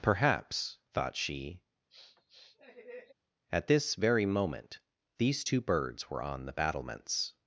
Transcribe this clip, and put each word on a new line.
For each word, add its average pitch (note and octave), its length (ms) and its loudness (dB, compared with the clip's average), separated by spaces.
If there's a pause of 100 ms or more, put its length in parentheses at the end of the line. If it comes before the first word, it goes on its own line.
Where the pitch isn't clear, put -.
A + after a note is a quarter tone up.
Perhaps, - 760 2 (140)
thought C2 220 -2
she, D2 460 -6 (1900)
at E2+ 180 -2
this D3 280 4
very A2 300 4
moment G2 540 -2 (400)
these C3 240 2
two B2+ 180 0
birds C#2 480 0
were B1+ 140 -4
on C2+ 240 -6
the C2+ 60 -8
battlements. C2+ 840 -4 (120)